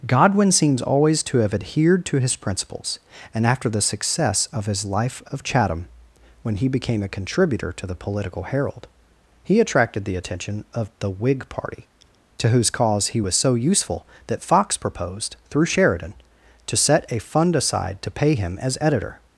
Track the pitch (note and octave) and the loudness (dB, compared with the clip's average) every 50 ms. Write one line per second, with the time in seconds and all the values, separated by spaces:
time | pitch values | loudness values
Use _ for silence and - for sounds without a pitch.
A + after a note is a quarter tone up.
0 | - A#2 B2+ B2+ D#3+ G3+ G3 G3+ G#3 G3 F3+ - D#3+ D3 C#3 A#2+ - - C3+ C#3 | 0 2 4 6 6 6 6 4 4 4 4 4 4 4 2 2 0 0 2 4
1 | D3+ D#3 D#3+ D3+ - - - B2 A2 G2+ A2 G2+ G2 - - D#3 D#3 E3 F#3 F#3 | 4 4 2 0 -2 0 2 2 2 2 0 -2 -4 -2 0 2 4 4 4 2
2 | F3+ - - C3+ B2 B2+ - - - A2 F2+ - - _ - - - - - - | 0 -2 0 0 0 0 -2 -4 -4 -4 -4 -4 -6 _ -12 -10 -8 -10 -10 -10
3 | _ _ - - - - - A2+ A#2 A#2 B2+ - - A#2+ G#2 G#2 - - - G2+ | _ _ -20 -20 -20 -8 -2 2 2 2 2 2 0 -2 0 0 0 -2 -2 -4
4 | - - - - D#3 A2 G2 - - - - A#2 G2+ G#2+ G#2 F#2+ G#2 G2+ G2 G2+ | -4 -4 -2 0 0 0 0 0 -2 -2 -4 -4 -2 -2 -4 -4 -4 -2 -2 0
5 | A2+ C3 - - - - - C3+ - - - C3 A2 F2+ E2 E2 F2 - - - | -2 -2 -4 -8 -12 -10 -10 -8 -6 0 2 4 4 4 0 -4 -6 -12 -16 -20
6 | - _ _ _ - - - _ - A#2 G#2+ F#2 C3 C3 C3 B2 - - A#2 G#2+ | -20 _ _ _ -20 -20 -20 _ -6 -6 -2 0 -2 0 -2 -2 -2 -2 -2 -2
7 | G2+ F#2+ - G#2 F#2 - - - F#3+ E3 - - - F2+ F2+ - - F2+ F2+ - | -4 -6 -6 -8 -8 -4 0 0 0 0 0 -4 -4 -8 -8 -8 -8 -10 -10 -8
8 | - G#2 G2+ G#2 G2+ F#2 - - F2 - C3+ C#3 C#3 G2 - - - - _ _ | -6 -6 -4 -4 -6 -6 -8 -8 -8 -4 -2 -2 -2 -4 -6 -10 -20 -20 _ _
9 | _ _ _ _ _ _ _ _ _ - F#3 A3+ A3 A3 - C#3 A#2 - - A2 | _ _ _ _ _ _ _ _ _ 2 4 4 4 4 4 2 2 2 0 -6
10 | G2 G2+ F#2 F2+ - - F#2 F2 - - G#2 G#2+ G2+ _ - A#2+ A2 G2+ _ _ | -4 -4 -4 -4 -4 -6 -8 -8 -6 -8 -8 -8 -8 _ -6 -6 -6 -6 _ _
11 | - G2+ F#2+ F#2+ A2 C3 C#3+ C3 - _ - - - - - - - _ _ _ | -6 -6 -4 -2 0 0 0 0 -4 _ -10 -8 -8 -8 -12 -12 -18 _ _ _
12 | _ _ _ _ _ _ _ - - A#2 A2+ B2+ G#2+ - - - B2 A2 G#2 G2+ | _ _ _ _ _ _ _ 0 2 4 4 4 2 2 2 2 2 2 2 0
13 | - - - A#2 G#2 F#2 - - - C#3 B2 A#2 A#2 D#3+ G3+ - - - F2 - | -2 -2 -2 -2 -2 0 -2 0 2 2 2 2 2 2 2 0 0 -2 -6 -8
14 | - _ - - - - A2+ - - - E3 F#3 G3+ - - - - G2+ - - | -8 _ -20 -20 -6 -6 -6 -6 0 2 4 4 4 0 -6 -4 -4 -6 -4 -4
15 | F2 E2+ F#2 G#2+ - - - _ _ _ - C#3+ E3+ E3 - F#3 F#3+ C#3+ F#2+ D#2+ | -8 -8 -6 -8 -10 -10 -12 _ _ _ 0 0 0 2 4 4 4 4 2 0
16 | - - - - - _ _ _ _ - _ _ _ - - G#2+ - - D3 E3 | -6 -12 -14 -16 -20 _ _ _ _ -20 _ _ _ -4 -2 0 4 4 4 2
17 | - - B2 A2 - - - D3+ E3 F3+ E3 C#3 - - - G2 F#2 F2+ F#2 - | 2 -2 -6 -6 -6 0 2 2 2 4 2 2 0 0 -2 -2 -4 -4 -8 -8
18 | - G#2 - - D3 D3+ D#3 A2 F#2+ E2+ F#2 - - C3 B2+ - D3+ D#3 D3 G#2 | -10 -10 -2 0 2 2 2 2 -2 -4 -4 -4 -4 -4 -4 0 0 0 0 0
19 | - - - - _ _ _ | -2 -6 -12 -16 _ _ _